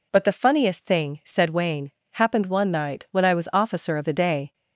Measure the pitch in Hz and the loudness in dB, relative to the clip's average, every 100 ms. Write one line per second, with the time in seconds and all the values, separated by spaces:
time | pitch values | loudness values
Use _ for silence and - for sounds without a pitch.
0 | _ 196 202 - 254 302 226 180 - 180 | _ 2 2 2 2 4 2 -2 0 0
1 | 147 147 - - 170 165 175 147 139 _ | 0 -8 -6 -2 0 0 -2 -4 -8 _
2 | _ - 226 226 185 190 202 160 147 131 | _ -2 0 2 0 0 0 -2 -4 -8
3 | - 190 185 175 165 196 220 170 - 151 | -4 0 2 2 0 0 0 -4 -4 -2
4 | 151 151 175 151 139 _ _ | -2 0 0 0 -6 _ _